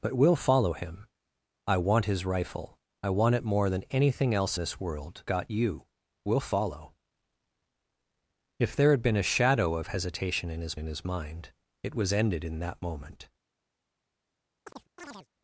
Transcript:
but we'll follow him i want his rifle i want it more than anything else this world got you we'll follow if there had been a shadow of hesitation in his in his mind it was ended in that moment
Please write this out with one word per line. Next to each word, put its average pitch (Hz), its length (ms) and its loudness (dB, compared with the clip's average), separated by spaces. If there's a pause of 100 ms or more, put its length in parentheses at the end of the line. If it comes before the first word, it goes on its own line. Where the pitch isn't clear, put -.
but 113 120 -2
we'll 127 220 6
follow 123 380 2
him 85 340 -10 (600)
i 98 100 2
want 101 280 4
his 95 200 -2
rifle - 540 -4 (240)
i 101 60 -2
want 107 260 4
it 120 80 -2
more 101 260 2
than 92 220 -2
anything 131 420 2
else 98 260 0
this 87 220 -6
world 80 460 -6
got 92 240 -2
you 107 360 -2 (400)
we'll 110 140 2
follow 98 540 -4 (1700)
if 120 160 0
there 147 160 6
had 127 100 4
been 117 140 2
a 98 80 2
shadow 113 520 2
of 82 120 -4
hesitation 90 600 -4
in 82 120 -6
his 80 160 -6
in 80 120 -6
his 78 180 -8
mind 85 460 -6 (320)
it 107 120 -6
was 98 180 0
ended 101 300 2
in 80 160 -6
that 85 220 -6
moment 76 480 -8 (2250)